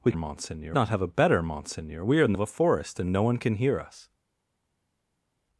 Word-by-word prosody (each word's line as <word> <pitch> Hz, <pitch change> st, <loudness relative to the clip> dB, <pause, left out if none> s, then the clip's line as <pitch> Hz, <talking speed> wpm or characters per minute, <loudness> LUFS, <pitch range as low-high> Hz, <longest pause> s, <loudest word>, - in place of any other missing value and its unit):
"We -, -, +4 dB
monseigneur 80 Hz, 0 st, -6 dB
not 105 Hz, -, +3 dB
have 110 Hz, -3 st, -1 dB
a 95 Hz, -, 0 dB
better, 85 Hz, 0 st, +4 dB
monseigneur. 80 Hz, +1 st, -8 dB
We 145 Hz, +7 st, +4 dB
are -, -, +7 dB
in 105 Hz, -, +2 dB
of 100 Hz, -, -2 dB
a 105 Hz, -, 0 dB
forest, 160 Hz, +11 st, 0 dB
and 90 Hz, 0 st, -3 dB
no 100 Hz, +2 st, +2 dB
one 120 Hz, +2 st, +2 dB
can 120 Hz, -3 st, -1 dB
hear 130 Hz, +6 st, +1 dB
us." -, -, -17 dB
95 Hz, 205 wpm, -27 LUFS, 80-115 Hz, -, are